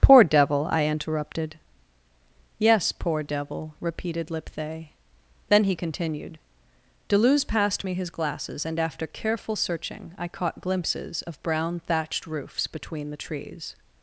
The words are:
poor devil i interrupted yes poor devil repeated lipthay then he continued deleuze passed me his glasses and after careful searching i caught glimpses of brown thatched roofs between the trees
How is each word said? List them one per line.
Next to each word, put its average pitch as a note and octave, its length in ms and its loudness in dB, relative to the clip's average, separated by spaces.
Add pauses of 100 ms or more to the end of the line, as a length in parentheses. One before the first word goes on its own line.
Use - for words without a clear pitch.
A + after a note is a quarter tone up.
poor C4+ 220 12
devil D3 480 4
i D3+ 160 2
interrupted D#3 720 -4 (960)
yes A3 340 4
poor D#3 300 -2
devil D3 580 -6
repeated E3+ 520 -4
lipthay D#3+ 580 -8 (600)
then G#3 160 6
he F#3+ 100 2
continued D#3 640 -6 (680)
deleuze B3 380 4
passed G#3 400 0
me F#3 120 -4
his F3 140 -4
glasses D3+ 560 -6
and D#3+ 140 -2
after D#3+ 280 -4
careful A3 500 -4
searching - 600 -6
i F3 120 -6
caught - 320 -4
glimpses - 600 -4
of - 200 -12
brown E3 380 -2
thatched - 460 -4
roofs - 420 -6
between D3 420 -8
the D3 60 -8
trees - 580 -10 (280)